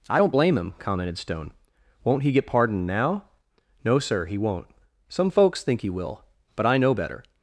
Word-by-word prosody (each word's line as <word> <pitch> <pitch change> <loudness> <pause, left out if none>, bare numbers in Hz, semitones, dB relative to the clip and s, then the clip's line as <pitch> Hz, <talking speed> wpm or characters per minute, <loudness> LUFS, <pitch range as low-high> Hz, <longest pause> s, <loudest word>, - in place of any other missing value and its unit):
"I - - +3
don't 200 -5 +5
blame 150 +7 +4
him," 95 +2 -7
commented 90 -3 -4
Stone. 80 -4 -8 0.5
"Won't 130 +3 +2
he 145 - +3
get 135 0 +3
pardoned 110 -7 +1
now?" 120 - -1 0.6
"No, 125 +4 +4
sir, 130 - -2
he 100 +2 -6
won't. 100 -3 -3 0.4
Some 180 +2 0
folks 190 0 +4
think 125 -5 0
he 100 - -4
will, 90 -1 -7 0.3
but 110 - 0
I 125 - +5
know 130 0 +4
better. - - -5
120 Hz, 195 wpm, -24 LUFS, 95-140 Hz, 0.6 s, don't